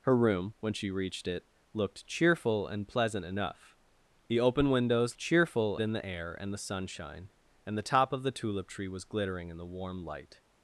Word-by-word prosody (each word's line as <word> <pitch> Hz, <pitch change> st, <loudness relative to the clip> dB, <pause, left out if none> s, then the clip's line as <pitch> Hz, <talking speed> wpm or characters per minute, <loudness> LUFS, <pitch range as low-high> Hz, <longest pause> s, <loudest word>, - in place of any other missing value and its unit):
Her 130 Hz, -2 st, +6 dB
room, 105 Hz, -3 st, +3 dB
when 110 Hz, -1 st, -2 dB
she 105 Hz, -2 st, -3 dB
reached 95 Hz, -1 st, -4 dB
it, 90 Hz, -1 st, -4 dB, 0.3 s
looked -, -, -3 dB
cheerful 120 Hz, -12 st, +3 dB
and 105 Hz, -1 st, -6 dB
pleasant 110 Hz, -5 st, 0 dB
enough. 95 Hz, +1 st, -6 dB, 0.5 s
The 120 Hz, +1 st, +3 dB
open 125 Hz, +3 st, +5 dB
windows 120 Hz, -1 st, +3 dB
cheerful 120 Hz, -, +3 dB
in 110 Hz, 0 st, 0 dB
the 110 Hz, -, -3 dB
air 85 Hz, -3 st, -7 dB
and 100 Hz, 0 st, -6 dB
the 100 Hz, -, -6 dB
sunshine, 95 Hz, -3 st, -7 dB, 0.4 s
and 105 Hz, +1 st, -4 dB
the 105 Hz, -, -2 dB
top 130 Hz, 0 st, +5 dB
of 135 Hz, -1 st, -3 dB
the 135 Hz, -, +1 dB
tulip 100 Hz, -4 st, -4 dB
tree 100 Hz, -2 st, -7 dB
was 95 Hz, 0 st, -8 dB
glittering 95 Hz, -5 st, -4 dB
in 85 Hz, -, -12 dB
the 85 Hz, -, -11 dB
warm 90 Hz, 0 st, -8 dB
light. 75 Hz, -2 st, -12 dB
105 Hz, 190 wpm, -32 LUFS, 95-120 Hz, 0.5 s, Her